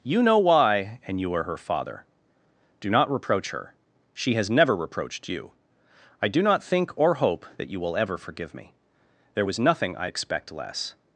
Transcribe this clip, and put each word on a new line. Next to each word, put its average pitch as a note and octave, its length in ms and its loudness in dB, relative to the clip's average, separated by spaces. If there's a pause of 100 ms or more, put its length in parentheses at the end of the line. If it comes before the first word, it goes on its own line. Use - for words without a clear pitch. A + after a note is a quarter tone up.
You F#3+ 200 2
know A3+ 160 6
why, A#2+ 640 4
and F#2+ 160 -2
you F2+ 120 -2
are E2 100 0
her E2 140 -4
father. B1+ 480 -6 (760)
"'Do G#2 100 -4
not B2+ 220 2
reproach A2 400 -2
her. G#1 240 -12 (400)
She - 180 -2
has G#2+ 160 0
never B2+ 260 4
reproached D#2+ 540 -8
you. D#2+ 220 -8 (720)
"'I G#2+ 60 0
do C#3 120 2
not G3+ 220 2
think F3+ 320 0
or D#3+ 200 4
hope G#2+ 300 0 (120)
that D2 120 -8
you F#2 100 -6
will E2+ 160 -4
ever F#2+ 220 0
forgive E2+ 380 -12
me. - 180 -18 (600)
There G#2 100 0
was G2 160 -2
nothing A#2 380 0
I F2+ 100 -6
expect - 480 -6
less. - 440 -10 (180)